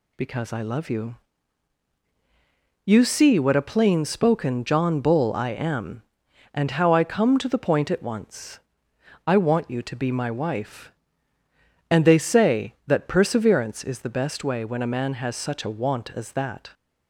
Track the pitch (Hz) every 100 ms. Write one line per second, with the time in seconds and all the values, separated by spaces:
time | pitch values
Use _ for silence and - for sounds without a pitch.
0 | _ _ 131 127 117 113 110 127 - 113
1 | 113 120 _ _ _ _ _ _ _ _
2 | _ _ _ _ _ _ _ _ - 220
3 | 247 - 302 202 135 139 - 220 220 170
4 | 147 - 233 226 139 123 120 151 170 156
5 | 135 165 117 104 123 110 156 135 85 -
6 | _ _ _ _ _ 143 139 135 175 165
7 | 165 - 233 269 254 262 - 151 147 -
8 | 113 107 - - - - _ _ _ _
9 | _ - - 196 160 160 - 120 - 120
10 | 131 127 120 113 165 117 107 - - _
11 | _ _ _ _ _ _ _ _ _ 165
12 | 160 160 - 233 202 110 107 _ - 139
13 | - 175 202 240 220 170 113 - - 127
14 | 127 127 143 - 143 123 110 120 120 123
15 | 135 127 123 - - 143 104 110 127 127
16 | 113 123 110 - 135 101 - _ _ _